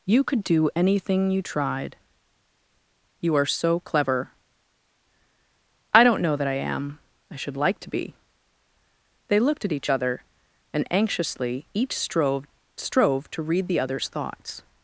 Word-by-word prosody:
You 235 +8 +4
could 260 -7 -1
do 160 -4 +3
anything 190 +1 +2
you 190 0 0
tried. 135 -4 -3 1.2
You 165 -2 +1
are 140 0 +4
so 170 +3 +1
clever.' 135 -6 0 1.6
'I 225 +3 +11
don't 235 -6 +5
know 155 -3 +1
that 140 -1 -2
I 135 - 0
am; 145 +2 -4 0.3
I - - -11
should 140 0 -6
like 165 +8 +1
to - - -13
be.' - - -5 1.1
They 205 +1 +4
looked 285 -2 +1
at 190 - -1
each 140 -1 -2
other, 125 -2 0 0.5
and - - -1
anxiously 155 - -1
each 245 +6 -1
strove 140 -4 0 0.3
strove 135 +1 +1
to 160 - -5
read 175 +4 -1
the 180 - +1
other's 130 +1 -2
thoughts. - - -8
160 Hz, 145 wpm, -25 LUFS, 140-190 Hz, 1.6 s, I